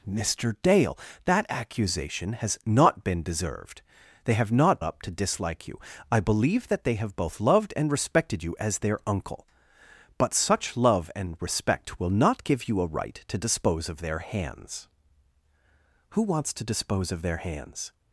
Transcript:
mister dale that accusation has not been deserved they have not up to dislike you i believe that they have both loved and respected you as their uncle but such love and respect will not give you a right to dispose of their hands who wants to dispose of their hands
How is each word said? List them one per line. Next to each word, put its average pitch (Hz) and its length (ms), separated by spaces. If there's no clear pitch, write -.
mister 107 480
dale 180 340
that 185 220
accusation 95 840
has 113 320
not 123 380
been 87 180
deserved 78 640
they 120 100
have 107 180
not 151 320
up - 200
to 98 80
dislike 87 560
you - 140
i 113 80
believe 117 480
that - 160
they 120 100
have 104 220
both 87 240
loved 190 340
and 151 160
respected 143 540
you 85 160
as 107 180
their 104 260
uncle - 440
but - 160
such - 440
love 110 360
and 90 280
respect - 580
will 90 120
not 147 340
give 135 240
you 101 120
a 87 60
right 73 400
to - 100
dispose 87 520
of 80 100
their 80 220
hands - 680
who 214 120
wants 165 300
to - 100
dispose 104 480
of 85 120
their 85 160
hands - 520